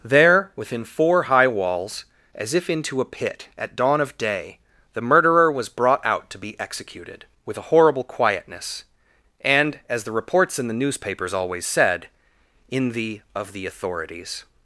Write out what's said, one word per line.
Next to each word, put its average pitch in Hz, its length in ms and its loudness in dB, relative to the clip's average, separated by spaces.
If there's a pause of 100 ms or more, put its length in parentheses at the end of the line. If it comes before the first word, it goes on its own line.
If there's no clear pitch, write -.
There 170 520 6
within 117 280 -8
four 165 400 2
high 127 240 6
walls, 95 580 -2 (280)
as 113 200 -8
if 175 160 -2
into 151 320 -4
a 120 40 -2
pit, - 520 -8
at - 180 -10
dawn 139 260 2
of 143 160 -4
day, 95 400 -4 (360)
the 110 80 -6
murderer 165 500 4
was 127 180 -6
brought 123 360 2
out 107 260 -2
to - 60 -14
be 104 220 -12
executed, - 680 -12 (200)
with 110 120 -8
a 104 120 -14
horrible 156 340 6
quietness - 840 -4 (580)
and, 143 360 0 (100)
as 120 140 -4
the 110 80 -8
reports 175 480 0
in 123 80 -4
the 113 60 -6
newspapers 107 600 -4
always 90 320 -4
said, 95 400 0 (640)
"in 127 220 -2
the 113 320 -8 (100)
of 98 200 -8
the 95 120 -10
authorities." 87 800 -10 (200)